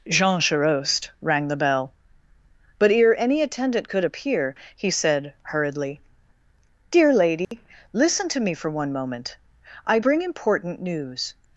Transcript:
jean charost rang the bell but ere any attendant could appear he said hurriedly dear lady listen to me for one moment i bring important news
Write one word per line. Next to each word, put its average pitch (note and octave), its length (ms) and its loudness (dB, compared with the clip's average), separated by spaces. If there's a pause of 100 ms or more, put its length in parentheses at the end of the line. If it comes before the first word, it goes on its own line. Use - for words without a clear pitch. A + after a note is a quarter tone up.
jean F#3+ 320 2
charost D3 720 0 (100)
rang D3 260 0
the C#3+ 140 -4
bell C#3 320 0 (840)
but G#3 100 6
ere A3+ 280 6
any C#4 260 0
attendant B3 440 -4
could F#3 200 -2
appear D3+ 500 -4 (180)
he G3 160 -4
said D3 520 -2
hurriedly C#3+ 580 -4 (880)
dear D#4 220 6
lady F3 480 2 (320)
listen E4 380 0
to C#4 100 -2
me F#3+ 140 0
for D#3 160 -4
one D3 240 -4
moment B2+ 420 -6 (500)
i A3 140 2
bring C#4 240 2
important G#3 580 -4
news D3+ 540 -6 (240)